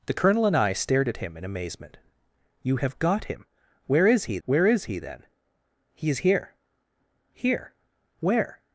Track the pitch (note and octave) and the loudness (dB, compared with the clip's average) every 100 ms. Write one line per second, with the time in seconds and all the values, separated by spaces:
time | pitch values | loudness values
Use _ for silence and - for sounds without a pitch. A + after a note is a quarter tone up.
0 | - - F#3+ A3 A3 D#3 G#2 F#2+ - C3+ | -6 0 2 2 2 2 2 0 0 0
1 | C3+ - F2 D#2+ F#2 G2 F2+ - D2+ - | 0 -4 -8 -8 -8 -6 -8 -10 -18 -20
2 | _ _ _ _ _ _ B2+ C3 C#3 - | _ _ _ _ _ _ -4 -2 -2 -2
3 | E3 G#3 - - - _ _ _ - C#3+ | -2 0 -4 -10 -12 _ _ _ 0 4
4 | G3 B3 - F#2+ - C#3 F#3+ A#3 - F#2 | 4 4 0 -6 0 2 4 2 -2 -8
5 | C#2 B1+ - _ _ _ _ _ _ _ | -8 -14 -20 _ _ _ _ _ _ _
6 | D#3 C#3 F3+ G3 - _ _ _ _ _ | -4 0 2 0 -4 _ _ _ _ _
7 | _ _ _ _ B3 B3 - _ _ _ | _ _ _ _ -2 -2 -6 _ _ _
8 | _ _ E3 A#3 - - _ | _ _ 0 0 -2 -8 _